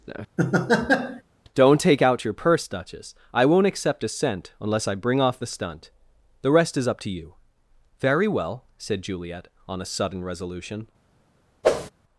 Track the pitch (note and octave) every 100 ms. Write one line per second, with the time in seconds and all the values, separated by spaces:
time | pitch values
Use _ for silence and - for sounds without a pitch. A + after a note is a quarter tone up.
0 | - - G2+ - D#3 E3+ C3 A3+ - -
1 | - - _ _ _ - C3 D3 F3+ C#3+
2 | C3 B2 A2+ G2+ E3 E3 - F#2 - -
3 | - - _ A#2+ C3+ F3+ G3 - D#3 -
4 | A2 - C#3+ F#2+ - _ G#2 G#2+ G#2+ G2
5 | A#2+ C3 C3 A#2 A#2+ - F#2 D#2+ - _
6 | _ _ _ _ C3 D#3+ E3 C#3+ B2 G#2
7 | G#2+ F2+ D#2 _ _ _ _ _ _ _
8 | C3 D3 G#3+ C3+ E2 A#2 _ _ - G2+
9 | F#2 F2+ F2 E2+ - _ - F#2 F2+ -
10 | F#2+ F#2 F2+ F2+ F2+ F2 - G#2+ A2 _
11 | _ _ _ _ _ _ - - - _
12 | _